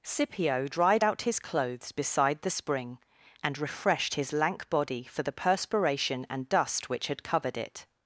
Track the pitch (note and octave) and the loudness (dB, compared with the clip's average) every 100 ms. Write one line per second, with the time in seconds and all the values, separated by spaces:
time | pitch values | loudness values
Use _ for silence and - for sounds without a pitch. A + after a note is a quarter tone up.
0 | - - D4 - D#3+ C3 C#3+ E3 F3 G#3+ | -8 -2 -2 0 0 2 -2 2 4 6
1 | G#3+ - A#3+ - - D#3+ B2+ B2 - - | 4 2 -2 -2 -2 0 0 -4 -8 -4
2 | C#3 - C#3 D3+ F#3+ - - C3+ B2 B2 | -2 4 4 2 -4 -4 -2 -4 -4 -12
3 | _ _ - _ D#3 C#3 D3 - G3+ E3 | _ _ -20 _ -4 -2 -6 0 2 2
4 | - - C#3 D3+ D#3 - - D#3 D3 B2 | 0 -2 -2 0 0 0 -2 0 0 -4
5 | B2 - C#3 - F#3 F#3 - G#3+ E3+ C#3 | -6 -4 -4 0 2 2 2 2 2 0
6 | - B2+ - C3 C3 F#3 C#3 - - B2 | -2 -4 -4 -6 2 2 2 -4 -4 -4
7 | - C#3+ - D#3+ B2+ A#2+ - - - _ | -2 -6 0 -2 0 -6 -8 -12 -20 _